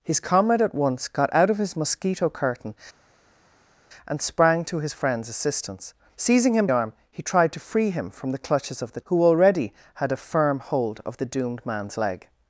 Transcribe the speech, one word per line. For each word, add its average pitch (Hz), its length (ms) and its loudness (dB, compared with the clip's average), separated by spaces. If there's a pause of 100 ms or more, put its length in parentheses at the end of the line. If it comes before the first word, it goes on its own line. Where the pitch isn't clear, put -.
His - 160 -2
comrade 220 420 2
at 214 120 0
once 135 340 -2
got - 240 0
out 175 180 4
of 214 100 0
his 202 160 -4
mosquito 170 540 -2
curtain, 123 460 -4 (1300)
and 151 140 -6
sprang 165 440 2
to 165 160 -6
his 147 120 -6
friend's 117 360 -2
assistance. - 680 -6 (200)
Seizing 240 400 2
him 214 140 2
arm, 120 240 0 (180)
he - 100 -12
tried 170 300 2
to - 80 -12
free 220 300 0
him 139 200 -6
from - 220 -6
the 135 120 -6
clutches - 380 -2
of 117 120 -10
the - 120 -10
who 170 200 2
already 170 480 4 (220)
had 135 180 -2
a 127 40 -2
firm 147 420 0
hold 120 480 -4
of - 100 -8
the 135 100 -4
doomed 123 380 -4
man's 104 320 -6
leg. 101 320 -4 (200)